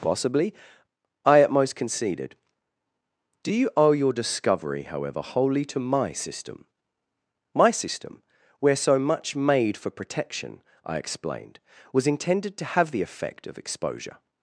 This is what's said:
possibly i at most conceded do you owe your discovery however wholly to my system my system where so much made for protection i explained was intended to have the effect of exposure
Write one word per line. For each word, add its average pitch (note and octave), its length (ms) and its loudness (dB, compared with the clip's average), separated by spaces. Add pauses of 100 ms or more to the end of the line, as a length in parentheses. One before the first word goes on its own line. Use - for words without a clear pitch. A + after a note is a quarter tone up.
possibly C3+ 520 0 (720)
i D3 160 8
at C#3 100 4
most C3+ 240 0
conceded F2+ 600 -4 (1080)
do F3+ 100 -2
you B3 240 2
owe D3+ 140 8
your C#3 220 2
discovery D#2+ 720 -2
however C#2+ 380 -6
wholly C3+ 440 0
to C#3 140 -6
my B2+ 320 0
system - 540 -12 (880)
my F#3+ 180 6
system - 520 -8 (360)
where C#3 160 4
so C#3 240 4
much D3 360 -2
made C#3 420 2
for - 120 -8
protection - 760 -10 (220)
i D#2+ 120 -4
explained A#1 600 -8 (340)
was C3 140 2
intended F#3 500 -2
to - 80 -8
have E3 260 2
the A#2+ 100 -2
effect - 460 -8
of - 120 -14
exposure - 600 -8 (240)